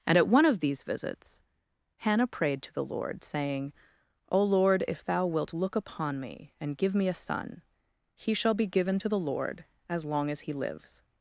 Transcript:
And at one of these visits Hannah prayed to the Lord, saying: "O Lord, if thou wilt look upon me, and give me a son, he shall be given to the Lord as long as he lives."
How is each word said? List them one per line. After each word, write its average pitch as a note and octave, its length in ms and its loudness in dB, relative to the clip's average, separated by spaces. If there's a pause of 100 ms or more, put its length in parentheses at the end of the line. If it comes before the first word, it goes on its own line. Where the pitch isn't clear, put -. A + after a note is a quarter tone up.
And E3 120 6
at F3 100 6
one C4 180 8
of B3+ 140 4
these C#3 240 -2
visits - 580 -8 (560)
Hannah A3 300 2
prayed C#3+ 360 -2
to - 100 -18
the C#3+ 100 -4
Lord, - 400 -6
saying: C#3+ 480 -4 (580)
"O F#3+ 120 4
Lord, F#3+ 460 4
if - 160 -6
thou F3+ 240 0
wilt D#3+ 260 -2
look F3+ 240 -4
upon C#3+ 460 -4
me, A#2 360 -12
and D3 200 -4
give F#3+ 180 0
me F#3+ 140 2
a F3 40 -2
son, - 500 -8 (520)
he - 180 -2
shall A3 200 2
be G#3+ 120 0
given F#3 320 0
to G3+ 120 -2
the G#3 80 0
Lord C#3+ 480 -4 (240)
as E3+ 160 -4
long D3 240 0
as D3 120 -4
he D3+ 120 -6
lives." - 480 -8 (200)